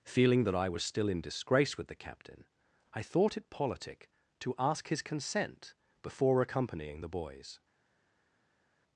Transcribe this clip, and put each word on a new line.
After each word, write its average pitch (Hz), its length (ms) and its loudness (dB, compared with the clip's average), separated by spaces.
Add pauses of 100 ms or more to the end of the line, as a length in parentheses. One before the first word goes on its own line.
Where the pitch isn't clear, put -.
Feeling 123 420 6
that 95 100 2
I 92 120 2
was 85 160 -2
still 107 240 0
in 90 140 0
disgrace 131 560 0
with 80 100 -8
the - 80 -14
Captain, - 500 -16 (480)
I 110 80 -4
thought 196 360 2
it - 120 -12
politic - 600 -6 (300)
to 123 180 -4
ask 143 300 0
his 151 140 -2
consent - 760 -6 (260)
before 131 400 4
accompanying 82 640 -2
the 85 80 -8
boys. 73 500 -8 (1400)